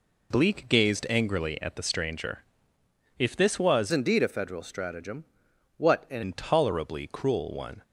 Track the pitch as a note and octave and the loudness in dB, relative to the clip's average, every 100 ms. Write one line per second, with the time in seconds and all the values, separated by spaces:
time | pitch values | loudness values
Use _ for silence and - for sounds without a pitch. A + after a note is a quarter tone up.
0 | _ _ _ A#2 F3+ - - A#2+ G#2+ G2+ | _ _ _ 2 2 0 2 4 6 2
1 | - A#2 A2 F#2+ D#2+ D2+ F2+ - - - | 0 0 0 -2 -2 -4 -8 -6 -6 -4
2 | D#2+ E2 - - _ _ _ _ _ _ | -4 -6 -8 -10 _ _ _ _ _ _
3 | _ _ B2 - G3+ - F3+ B2+ G2+ C#3+ | _ _ -2 2 0 2 2 2 2 0
4 | B2+ A3 A#2+ - G2 F2+ - - F2+ E2+ | 2 2 2 -2 -6 -8 -10 -8 -8 -8
5 | F#2+ B2+ - _ _ _ _ _ D#3 C#3 | -10 -12 -16 _ _ _ _ _ 2 2
6 | - B2 F#2+ - - D#3+ B2+ E2+ D2+ D2+ | -2 -6 -6 -8 2 2 4 0 -4 -8
7 | D2 - C3+ G#2+ D2+ C#2 B1+ - _ | -8 -4 -2 -2 -4 -8 -10 -14 _